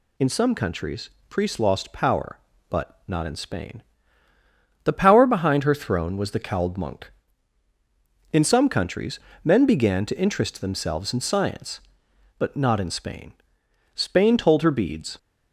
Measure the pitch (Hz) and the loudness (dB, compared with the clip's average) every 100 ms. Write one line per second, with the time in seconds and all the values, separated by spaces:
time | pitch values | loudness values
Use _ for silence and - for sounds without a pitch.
0 | _ _ 131 - 247 226 92 - 78 73 | _ _ -2 0 0 0 -4 -4 -8 -8
1 | - _ _ - - - 107 95 - - | -12 _ _ -4 -4 0 0 0 -4 -2
2 | 143 92 - - _ _ _ 85 67 _ | 0 0 -4 -14 _ _ _ -6 -6 _
3 | - 87 80 82 - 90 - 113 _ _ | -8 -6 -6 -8 -10 -10 -10 -16 _ _
4 | _ _ _ _ _ _ _ _ - - | _ _ _ _ _ _ _ _ -4 2
5 | 190 214 262 214 160 143 139 143 - 90 | 6 8 6 2 2 2 2 -2 0 -2
6 | 85 98 101 - - 95 90 92 76 - | -2 -4 -4 -4 -4 -2 -2 -4 -8 -10
7 | - _ _ _ _ _ _ _ _ _ | -20 _ _ _ _ _ _ _ _ _
8 | _ _ _ 160 151 240 277 117 87 - | _ _ _ 2 4 4 4 0 -2 -6
9 | - - - - 156 208 277 180 110 92 | -10 -12 -20 -6 2 4 4 4 2 2
10 | 101 - 190 - - - 95 92 87 80 | -2 -2 -2 0 -4 -4 -6 -4 -4 -4
11 | 101 123 - 202 160 - - - _ _ | -4 -6 -2 -2 -2 -6 -14 -16 _ _
12 | _ _ _ _ - - 135 107 87 - | _ _ _ _ -4 0 0 0 -2 -6
13 | - - - _ _ _ _ _ _ - | -10 -14 -16 _ _ _ _ _ _ -10
14 | - 180 214 233 - 156 160 127 85 78 | 0 2 4 4 4 4 2 0 -4 -6
15 | 76 - _ _ _ | -12 -16 _ _ _